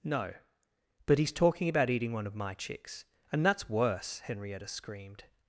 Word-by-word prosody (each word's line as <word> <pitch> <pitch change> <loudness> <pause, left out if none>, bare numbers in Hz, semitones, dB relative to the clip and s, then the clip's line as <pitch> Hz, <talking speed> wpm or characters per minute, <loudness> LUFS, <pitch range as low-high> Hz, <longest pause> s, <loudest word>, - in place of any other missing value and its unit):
"No! - - -2 0.7
But 145 0 +6
he's 155 -1 +2
talking 170 +2 +4
about 150 -6 +4
eating 120 -1 0
one 110 -2 -4
of 100 - -10
my 100 -2 -5
chicks! 95 - -9 0.3
And 155 +5 +2
that's 200 - +3
worse," 110 -3 0
Henrietta 100 0 -8
screamed. 100 -2 -10
115 Hz, 165 wpm, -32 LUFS, 100-155 Hz, 0.7 s, But